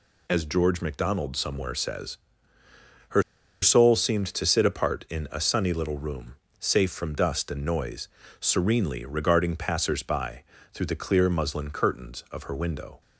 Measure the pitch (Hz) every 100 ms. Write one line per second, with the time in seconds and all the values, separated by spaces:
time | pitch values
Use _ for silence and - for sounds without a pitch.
0 | _ _ - 87 76 90 90 87 82 71
1 | 90 101 71 67 73 67 64 - - 50
2 | 50 - _ _ _ _ _ - - -
3 | _ 104 - _ _ _ - 123 120 110
4 | - 107 95 - - 117 104 - 76 -
5 | - 82 73 73 - 117 92 82 78 73
6 | 73 67 58 - _ _ - 104 92 -
7 | 82 76 87 71 - 71 73 82 60 57
8 | - _ - - - 98 90 120 82 62
9 | 60 76 80 85 85 82 - 82 - 73
10 | - 76 60 60 _ - - - 85 82
11 | - 95 92 85 73 76 71 - 104 65
12 | 62 60 - 71 - 69 85 73 53 -
13 | _